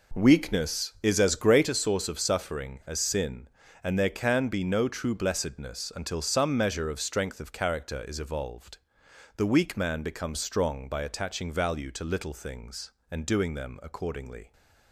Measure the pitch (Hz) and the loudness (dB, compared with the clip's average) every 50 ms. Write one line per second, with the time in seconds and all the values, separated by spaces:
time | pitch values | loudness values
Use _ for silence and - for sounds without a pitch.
0 | _ _ - 92 101 127 156 170 - - 110 90 78 76 - - - - - - | _ _ -2 6 10 10 10 10 6 0 0 0 0 0 -2 -6 -6 -8 -8 0
1 | - 107 101 101 101 92 82 - - 107 113 143 156 - 139 - - 110 101 95 | 2 2 6 6 6 4 4 4 6 8 8 8 6 4 -2 0 0 0 0 0
2 | - - 82 - - - 98 90 - - 80 73 67 67 67 67 - - 80 - | 0 -4 -4 -4 0 0 0 0 0 -4 -6 -6 -6 -8 -12 -14 -10 -8 -4 -4
3 | - - - 98 87 69 64 60 62 - _ _ - - - - - 92 92 98 | -2 0 0 0 0 0 -4 -8 -12 -20 _ _ -20 -20 -20 -6 -2 0 2 4
4 | 98 95 - - - 120 123 127 135 120 107 101 90 92 95 104 120 127 - - | 2 2 0 0 0 2 2 2 2 0 0 0 0 2 2 2 2 0 -2 -2
5 | - 120 110 95 98 95 87 - - 82 69 - 69 62 - - - - - 92 | -2 -2 -2 0 0 0 0 0 -4 -6 -8 -8 -12 -10 -10 -10 -10 -10 -8 -8
6 | 82 - 90 82 - - - 131 139 151 143 120 107 101 85 87 80 78 76 - | -6 -4 -4 -4 -2 0 2 2 2 2 2 2 2 2 2 0 -2 -2 -2 -4
7 | - - - 101 98 92 - - 90 - - - 101 87 82 78 69 - 73 65 | -6 -2 0 0 -2 -2 -4 -10 -12 -12 -4 -2 0 0 0 -2 -4 -8 -8 -8
8 | 57 - 76 76 76 71 78 73 67 62 60 60 - - - _ _ _ _ _ | -8 -8 -8 -8 -6 -4 -4 -4 -4 -6 -8 -14 -18 -20 -20 _ _ _ _ _
9 | _ - - - - - _ - 104 104 120 156 180 - - 104 92 82 80 80 | _ -20 -20 -20 -20 -18 _ 0 2 6 6 6 4 4 0 -2 0 0 -2 -2
10 | 76 76 - - 87 80 78 - - - - 104 90 80 69 67 65 67 76 73 | -4 -6 -6 -4 -6 -6 -4 -6 -6 -2 2 2 2 2 0 -4 -6 -6 -4 -4
11 | 73 71 - - 98 90 - - 92 85 76 90 87 85 85 76 69 65 64 - | -4 -4 -4 -6 -6 -6 -4 -6 -6 -4 0 0 0 0 0 -2 -6 -8 -8 -8
12 | 85 80 92 92 - 80 69 - - 73 65 62 57 58 - - - - _ _ | -4 -2 -2 -2 -2 -6 -10 -8 -10 -10 -10 -10 -14 -14 -12 -14 -14 -14 _ _
13 | _ _ 85 80 78 - 110 101 95 85 78 71 65 64 62 - - 80 - - | _ _ -6 -6 0 2 2 2 2 2 0 -6 -6 -8 -10 -12 -14 -14 -8 -6
14 | 92 85 76 71 65 64 62 57 50 - _ _ _ _ _ _ _ _ | -6 -4 -4 -6 -8 -10 -12 -14 -16 -18 _ _ _ _ _ _ _ _